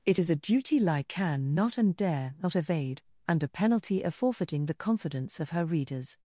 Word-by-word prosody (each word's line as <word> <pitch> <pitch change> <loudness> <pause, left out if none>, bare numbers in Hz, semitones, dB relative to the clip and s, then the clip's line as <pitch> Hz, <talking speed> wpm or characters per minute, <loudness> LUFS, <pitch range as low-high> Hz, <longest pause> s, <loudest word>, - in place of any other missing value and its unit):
It 190 -1 +4
is 175 -2 +3
a 165 - +4
duty 260 - +3
lie 160 - +2
can 145 -5 -1
not 220 +9 +2
and 205 -7 +4
dare 145 -10 -1
not 180 0 0
evade, 150 -6 -1 0.3
under 160 -4 +2
penalty 200 - +1
of 175 - -1
forfeiting 175 -9 -1
the 160 - -2
confidence 165 -12 -3
of 155 -1 -5
her 170 0 0
readers. 140 -5 -3
170 Hz, 190 wpm, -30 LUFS, 145-195 Hz, 0.3 s, It